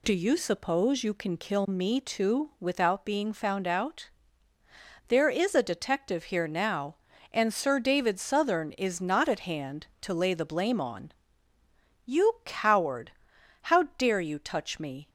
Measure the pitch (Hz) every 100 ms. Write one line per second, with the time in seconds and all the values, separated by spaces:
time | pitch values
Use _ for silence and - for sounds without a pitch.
0 | - 185 190 330 - 196 - 170 226 269
1 | 214 208 196 170 - 202 196 185 185 254
2 | - - 196 247 302 _ 180 180 175 196
3 | - 202 208 214 208 196 175 175 262 -
4 | - _ _ _ _ _ _ - - -
5 | _ 247 294 - 381 320 196 170 - 269
6 | - 175 - 180 160 160 214 165 143 -
7 | _ - - - 226 - 277 277 240 277
8 | 240 190 - 277 285 170 156 - 190 175
9 | 185 196 302 214 185 156 135 147 - _
10 | - 170 185 170 156 160 208 233 127 98
11 | - _ _ _ _ _ _ _ _ _
12 | - 285 427 453 - - 214 208 160 123
13 | 147 _ _ _ - _ - 349 311 -
14 | 254 208 160 147 - 165 - - 151 131
15 | 147